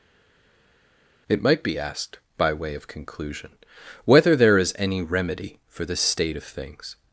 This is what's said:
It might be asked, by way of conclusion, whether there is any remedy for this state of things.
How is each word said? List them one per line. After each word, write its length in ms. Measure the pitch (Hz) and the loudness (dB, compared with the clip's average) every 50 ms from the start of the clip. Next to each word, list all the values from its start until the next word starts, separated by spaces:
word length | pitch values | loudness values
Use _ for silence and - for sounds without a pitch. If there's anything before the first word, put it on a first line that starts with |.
| _ _ _ _ _ _ _ _ _ _ _ _ _ _ _ _ _ _ _ _ _ _ _ _ _ | _ _ _ _ _ _ _ _ _ _ _ _ _ _ _ _ _ _ _ _ _ _ _ _ _
It 140 | - 110 - | -2 -2 0
might 220 | - 131 160 151 - | 2 0 0 2 0
be 160 | 107 80 78 | -6 -6 -6
asked, 400 | 73 73 - - - _ - - _ _ _ | -8 -8 -8 -10 -12 _ -16 -20 _ _ _
by 160 | - 82 80 78 | 0 0 0 0
way 220 | 76 80 76 73 | -2 -6 -8 -8
of 140 | 73 - | -10 -12
conclusion, 640 | - - 80 69 - - - 78 73 73 - - - _ _ _ _ - - - - - - _ | -14 -14 -14 -14 -14 -10 -8 -8 -8 -8 -10 -14 -18 _ _ _ _ -20 -20 -20 -20 -20 -8 _
whether 320 | - 123 - - 175 160 | 6 6 8 8 6 4
there 220 | 127 120 110 101 | 6 6 6 6
is 160 | 95 90 85 - | 6 4 0 -2
any 240 | - 101 95 95 92 | -4 -4 -4 -2 -4
remedy 580 | 87 80 90 92 92 85 - - - - - _ _ _ | -4 -2 -2 -2 -2 -2 -6 -8 -10 -14 -16 _ _ _
for 160 | _ - 85 | _ -10 -6
this 160 | 78 90 - | -6 -4 -2
state 340 | - - - - 82 80 76 | -2 -4 -2 -2 -4 -4 -4
of 80 | 73 - | -8 -12
things. 520 | - - - 67 67 76 - - - - _ _ _ | -12 -12 -12 -12 -12 -14 -18 -18 -20 -20 _ _ _